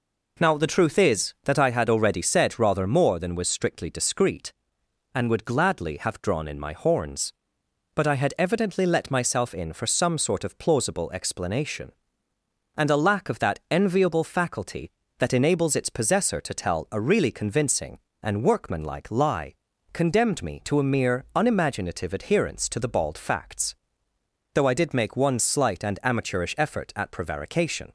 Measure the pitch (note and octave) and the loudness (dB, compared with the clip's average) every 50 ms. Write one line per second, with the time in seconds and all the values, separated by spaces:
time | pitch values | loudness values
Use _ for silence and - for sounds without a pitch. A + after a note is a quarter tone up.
0 | _ _ _ _ _ _ _ - E3+ D#3+ D#3 D3 D#3+ D3 - - F3+ D3 - - | _ _ _ _ _ _ _ 0 2 2 4 2 0 0 4 4 4 4 6 4
1 | G3 D#3 A2+ F3+ - - - _ _ - C#3+ D3+ C#3 B2+ A#2 A#2+ A#2 A2+ A2+ A2 | 6 6 4 2 -2 -6 -8 _ _ 0 2 4 4 4 4 2 2 4 4 4
2 | A2 G#2 F2+ F#2 E2 - - F#3 D3 A2 - - A#2 G#2 G2 F#2+ F#2+ F#2+ B2 F3 | 4 2 2 2 -2 2 2 4 2 2 2 2 2 2 4 2 0 2 4 4
3 | F3 B2 F#2 E2+ E2+ F2 F2 F2 F2 - - - - G#2+ _ - - D#2+ - E2 | 4 4 2 0 -2 -4 -2 -2 -2 -2 -2 -2 -2 -4 _ -4 -8 -8 -4 -4
4 | - - - - G3 E3+ F2+ - - - _ _ _ _ _ _ _ _ _ _ | -4 -4 2 2 2 2 2 -4 -12 -16 _ _ _ _ _ _ _ _ _ _
5 | _ _ _ C3 A#2+ A#2 A2+ G#2 - - A#2 C3+ E3+ G3 F3+ - F2+ D#2+ D2 - | _ _ _ -2 0 0 0 -2 -2 -2 0 2 2 0 0 -2 -6 -6 -6 -4
6 | - A2+ - - - G#2 F2+ D#2+ D#2 D2+ D2 C#2+ D2 D2 D#2 - - D#3+ E3+ C3+ | -4 -6 -6 -2 -2 -2 0 0 -2 -6 -8 -8 -8 -8 -8 -2 0 0 2 2
7 | E2 D2 C2+ - - - _ _ _ _ _ _ _ _ _ _ _ _ _ - | -2 -6 -6 -8 -8 -8 _ _ _ _ _ _ _ _ _ _ _ _ _ -2
8 | D3+ D3+ C#3+ C3 C#3+ C3+ - - F3+ F3+ A#3 G#3+ A3+ G3 - - F#3+ F3+ E3+ D#3 | 0 0 0 0 0 -2 0 0 0 0 2 0 -2 -2 0 0 0 2 2 0
9 | - - C#3 B2+ B2 - - B2+ B2 - - F2 E2+ D#2+ D#2+ - G2+ - - - | 0 0 -2 -2 0 0 0 0 -2 -2 -4 -6 -6 -6 -6 -6 -4 -2 0 0
10 | F3+ F3 E3+ D3 - - G#2 F2+ - F#2+ - _ - F3+ D#3+ C3 G#2+ - E2 F2 | 0 0 0 -2 -2 -2 -2 -2 -4 -8 -8 _ 0 2 2 2 2 -2 -4 -4
11 | E2+ - - F#2 - - - - F2+ F2 G2+ C3+ D3+ - - - - - _ _ | -6 -4 -6 -6 -6 -6 -4 -4 -4 -2 -2 -2 -4 -6 -8 -12 -12 -16 _ _
12 | _ _ _ _ _ _ _ _ _ _ _ _ _ _ _ - D#3 C#3+ D3 D3 | _ _ _ _ _ _ _ _ _ _ _ _ _ _ _ -2 2 2 2 4
13 | D3+ G3 G#3 F#3+ - - A#2 - A#2 G#2 G2+ - _ _ D3 F3 G3+ G3 E3+ G3 | 4 2 2 0 -2 -6 -4 0 0 0 0 -2 _ _ 0 2 2 2 4 2
14 | F#3+ F3 D#3+ E3 D#3 - - F3+ F3 D#3+ - - - - - - - - _ _ | 2 4 2 0 -2 0 -2 -2 -2 -2 -4 -8 -10 -8 -10 -12 -12 -12 _ _
15 | _ _ _ _ B2+ B2 C3 B2 C3 D#3+ F#3 D#3+ E3 D#3 - B2 - - _ - | _ _ _ _ 0 2 4 4 4 4 4 2 2 0 0 -2 -2 -4 _ -2
16 | A2+ - F3+ G3+ F3+ - - D2 - - - - - G2+ E2+ D#2+ D2 _ - G#2+ | 0 2 2 2 2 0 -4 -4 -6 -8 -10 -4 -2 -2 -2 -2 -4 _ -4 -4
17 | G#2+ C#3 G#3 A#3 E3 A2 - - G#2+ G#2 G2 D3+ D3+ C3+ - - - C2+ B2 - | 0 2 2 2 2 0 -2 -2 -4 -2 0 0 0 2 0 -2 -4 -8 -14 -18
18 | _ _ _ _ - G#2+ G2+ G2+ A#2+ F#3+ A#3 - - - F#2+ E2 D#2 D2 C#2 D2 | _ _ _ _ -4 -2 -2 2 2 2 2 2 -2 -6 -6 -6 -4 -6 -8 -10
19 | - - G#2+ A#2+ D3 D3+ B2 E2+ D2 C#2 _ _ _ _ _ _ _ _ - - | -8 -4 0 0 2 2 0 -4 -6 -10 _ _ _ _ _ _ _ _ -2 0
20 | E3+ E3+ D#3 G#3+ A#3+ A3+ F3 - - D#2 D2 C#2+ - - C#3+ D3 C#3 C3+ C3+ C3+ | 0 2 4 2 2 2 0 -4 -6 -8 -8 -8 -4 0 0 2 2 2 2 2
21 | B2+ B2 B2 B2+ - - _ E3 G3+ B3 A#3 F#3+ E3 C#3+ - - F#2+ F2 - - | 2 2 0 -2 -4 -4 _ 2 2 2 2 2 0 0 -2 -2 -6 -6 -4 -6
22 | F#2 E2+ G2 - - - G3+ G3+ A#2 D2 - - - - - - A#2+ A#2+ - F#2+ | -6 -6 -6 -6 -2 0 2 2 2 -2 -4 -6 -6 -6 -4 -4 -4 -2 0 0
23 | D#2+ D2+ - - - - B2 F2 - - - - - - - _ _ _ _ _ | -2 -2 -6 -8 -4 -4 -4 -4 -4 -12 -6 -6 -6 -6 -6 _ _ _ _ _
24 | _ _ _ _ _ _ _ _ _ _ _ D3+ C#3 C3 B2+ D3 E3+ D3 - B2+ | _ _ _ _ _ _ _ _ _ _ _ 2 2 4 4 2 0 0 2 0
25 | A2 G2+ - A#2+ C3+ C#3+ B2+ A2+ - - - D3 C3+ A#2 F#2 - - G#2 G2 - | 0 0 0 0 0 2 2 0 0 0 2 2 2 2 0 -2 -2 -4 -4 0
26 | - B2+ B2 A2 - - - F#2 F2 - - - D3+ - - F#2+ C2+ - - G#2+ | 0 0 0 0 -2 -2 -2 -2 -2 -2 -2 -2 -4 -2 -2 -8 -10 -8 -6 -6
27 | G2 - - - F2 D#2+ D#2 D2 D2+ - - E3 F3 D3 - - - - | -6 -6 -6 -8 -6 -6 -6 -8 -8 -4 -2 -2 -2 -2 -4 -8 -8 -12